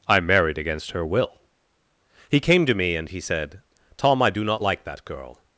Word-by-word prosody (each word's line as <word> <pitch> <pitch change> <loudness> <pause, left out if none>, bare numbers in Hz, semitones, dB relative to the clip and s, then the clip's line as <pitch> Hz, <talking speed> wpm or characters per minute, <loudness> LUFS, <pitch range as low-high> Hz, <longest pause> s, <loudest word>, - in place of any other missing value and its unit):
"I 100 -2 +6
married 85 -3 +3
against 80 0 -6
her 85 -2 -5
will. 80 - -2 0.9
He 145 - +4
came 170 +3 +4
to 125 - +3
me 90 -4 -1
and 80 -1 -6
he 90 -1 -10
said, - - -5 0.4
'Tom 135 -1 +3
I 125 - +5
do 105 +2 -5
not 105 0 -2
like 100 -3 -1
that - - -13
girl.' 65 - -14
95 Hz, 205 wpm, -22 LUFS, 80-115 Hz, 0.9 s, I